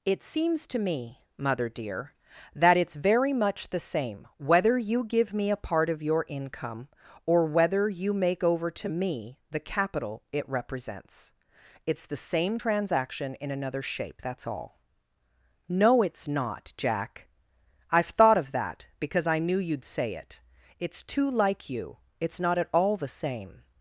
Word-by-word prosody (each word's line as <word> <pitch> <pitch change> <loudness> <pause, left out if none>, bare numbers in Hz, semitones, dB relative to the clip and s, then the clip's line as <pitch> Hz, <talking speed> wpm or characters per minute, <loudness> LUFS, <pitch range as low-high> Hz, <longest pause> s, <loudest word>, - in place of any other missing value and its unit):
"It 195 -1 0
seems 325 0 +1
to 245 - -1
me, 135 - -5
mother 130 -4 0
dear, 110 -4 -8 0.4
that 175 +3 +8
it's 175 -3 0
very 230 - +3
much 210 -6 0
the 180 - -2
same, 120 -11 -2
whether 175 - +5
you 235 +2 -1
give 230 -1 +1
me 205 0 -1
a 205 0 -1
part 160 -1 +1
of 160 -2 -3
your 160 +1 +1
income, 130 -4 -9 0.4
or 170 0 +5
whether 170 +6 +3
you 200 0 -2
make 185 -3 0
over 170 0 +2
to - - -2
me 155 - -4
the 155 - -3
capital 155 - -3
it 145 0 -3
represents. 125 -5 -5 0.5
It's 160 0 -1
the 145 - -4
same 175 - +3
transaction 190 - -1
in 145 0 -8
another 135 -1 -5
shape, - - -4
that's 125 -1 -6
all." - - -9 0.8
"No, 220 +7 +6
it's 165 -4 -3
not, 130 -7 -3
Jack! - - -3 0.6
I've 170 +1 +3
thought 220 -1 +9
of 140 -6 -2
that, 130 - -4
because 170 +3 -1
I 160 -1 +3
knew 180 +4 0
you'd 155 -9 -3
say - - +1
it. - - -11 0.4
It's 175 -1 -2
too 280 -1 +1
like 200 - 0
you. 120 - -7 0.2
It's 165 +1 -1
not 175 0 +2
at 170 - -1
all 195 +5 +3
the 140 - -5
same. 115 - -3
165 Hz, 165 wpm, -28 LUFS, 140-200 Hz, 0.8 s, thought